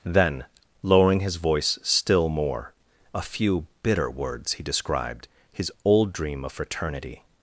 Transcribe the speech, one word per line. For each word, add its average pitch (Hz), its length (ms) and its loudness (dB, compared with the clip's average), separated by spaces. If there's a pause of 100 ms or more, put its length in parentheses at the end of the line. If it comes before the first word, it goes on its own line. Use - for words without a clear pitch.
Then, 85 420 2 (360)
lowering 95 380 6
his 98 160 -4
voice 80 480 0
still 85 460 2
more, 73 440 -4 (400)
a - 80 -6
few 95 440 -2 (180)
bitter 87 260 0
words 62 440 -6
he - 100 -8
described 64 640 -4 (240)
his - 200 -6 (140)
old 104 280 6
dream 73 300 -6
of 67 80 -8
fraternity. 71 760 -8 (200)